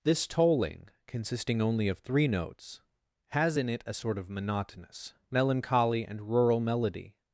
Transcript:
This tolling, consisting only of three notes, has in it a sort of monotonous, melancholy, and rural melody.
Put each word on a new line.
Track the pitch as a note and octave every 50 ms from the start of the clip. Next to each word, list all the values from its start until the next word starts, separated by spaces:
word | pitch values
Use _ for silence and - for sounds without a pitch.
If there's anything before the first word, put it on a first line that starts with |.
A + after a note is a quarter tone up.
| _
This | D3+ E3 - -
tolling, | - - E3 E3 E3+ D#3+ C3 G2 D2+ E2 E2+ E2+ - _ _ _
consisting | - - A#2 A2 - B2+ A#2 - - A#2 A2+
only | A2 A2+ A2+ A2 G#2+
of | G2 F#2 -
three | _ - B2+ C#3+ D3+
notes, | C#3 G#2 F2+ E2 - - _ - - - - _ _ _ _ _ _ _ _ _
has | _ - C#3+ D#3+ E3+ D#3
in | D3 B2+
it | A#2+ A#2 - -
a | -
sort | A2 - - A2+ G#2+
of | G2+ F#2 F2+
monotonous, | G2 G2 G2 G#2 G#2 G2+ F#2+ - - F#2 F2 _ - - - - _ _ _ _
melancholy, | C3 B2+ C3 C3+ C3 C3 - - C3+ B2 A#2+ A#2 A#2 A2+ A2
and | - G#2 G#2+
rural | G#2 G#2+ A2+ B2 B2 A#2 A#2 A#2
melody. | A#2 A2+ A#2+ B2 A#2 G#2 E2+ F2 F#2 G#2 _ _ _ _